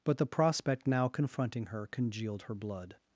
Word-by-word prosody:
But 150 - +3
the 155 - +4
prospect 140 -3 +2
now 125 -1 +5
confronting 125 -4 -2
her 105 -2 -7
congealed 110 -3 -3
her 110 - -7
blood. 100 -2 -8
120 Hz, 170 wpm, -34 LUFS, 105-135 Hz, -, now